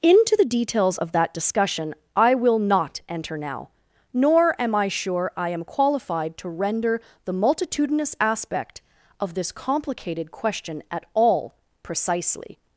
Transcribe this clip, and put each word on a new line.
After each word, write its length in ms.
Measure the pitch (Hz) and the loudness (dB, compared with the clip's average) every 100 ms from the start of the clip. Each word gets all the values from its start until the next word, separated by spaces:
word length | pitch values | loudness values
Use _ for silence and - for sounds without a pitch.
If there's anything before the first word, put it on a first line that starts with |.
Into 320 | 330 381 453 427 | 8 6 6 2
the 80 | 285 | 2
details 520 | 240 233 226 190 185 | 2 0 2 2 0
of 120 | 170 | -2
that 240 | 165 165 | 0 0
discussion 580 | 165 - 220 196 - 156 147 _ | -2 -2 0 0 -2 -6 -10 _
I 220 | - 233 254 | 2 4 4
will 240 | 240 226 | 4 2
not 400 | 202 196 160 - - | 4 2 0 -10 -10
enter 280 | 170 160 156 | -8 -6 -6
now, 340 | 147 131 - _ _ _ _ | -6 -8 -12 _ _ _ _
nor 400 | 247 277 330 339 - | 0 4 6 4 2
am 120 | 233 | 0
I 140 | 208 196 | 0 0
sure 460 | - 190 180 180 - | -2 -2 -2 -2 -4
I 140 | 175 | -4
am 140 | 170 | -4
qualified 760 | 170 - 277 285 - 165 160 165 | -6 0 2 0 -2 -4 -4 -6
to 100 | 180 | -10
render 540 | 165 196 226 226 226 - _ | -4 -2 -2 -2 -4 -8 _
the 80 | - | -6
multitudinous 840 | 185 220 320 339 - 285 302 294 - | 0 0 0 -2 -2 0 0 -2 -2
aspect 600 | 220 220 - 180 117 - _ _ _ _ | -2 -2 -6 -6 -8 -16 _ _ _ _
of 140 | 190 | -6
this 160 | 170 175 | -4 -6
complicated 800 | - - 294 294 247 - 165 160 | -8 -4 -2 -4 -8 -8 -8 -8
question 540 | - 220 - - 156 - | -4 -4 -4 -10 -12 -8
at 140 | 170 _ - | -10 _ 2
all 400 | 233 170 143 _ _ _ | 2 2 -4 _ _ _
precisely. 800 | - 165 - 175 170 - - - _ | -10 -6 -2 -2 -4 -8 -12 -18 _